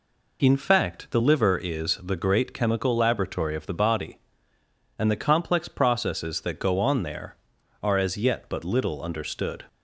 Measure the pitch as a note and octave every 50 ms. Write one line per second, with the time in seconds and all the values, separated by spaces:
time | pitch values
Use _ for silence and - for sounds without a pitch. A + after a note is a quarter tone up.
0 | _ _ _ _ _ _ _ _ C#3+ C3 C3+ C3+ - - F#3+ F#3 A#2 F2 - -
1 | - - - A#2+ A#2 C3+ D#3 C#3 A#2 G2 F#2 D#2 - F2+ D#2+ D#2+ D#2+ D#2+ - -
2 | F2+ F2+ G2 F2 - F#2+ F#2+ A2+ B2+ - - - B2 A2 A2+ A2+ - C3 A#2+ A#2
3 | A2+ A2+ A#2+ G2+ F#2+ - - F#2 E2 D#2 D2+ D#2 - - F2 E2 G#2 A2+ A2+ G#2
4 | E2 - - _ _ _ _ _ _ _ _ _ _ _ _ _ _ _ _ -
5 | A2 G#2+ G#2+ - - - D3+ E3 E3+ - F3 E3+ - - _ - C3+ B2 A#2+ A2
6 | - F#2 E2+ - - E2 D#2+ - - F2+ D#2+ - - F#2+ F#2 F#2 G#2 B2+ D3 B2
7 | E2+ D2+ D2+ D#2+ F2 F2+ - _ _ _ _ _ _ _ _ _ - G#2 G2 G2
8 | F#2+ F#2 - G2+ G#2+ B2+ G2+ C#2+ - _ F2 D#2 - F2+ G#2 C3 A#2 F#2 D#2 C#2+
9 | C#2+ F2 D#2+ D#2 D2+ - - - G2 E2 D2+ - - - _ _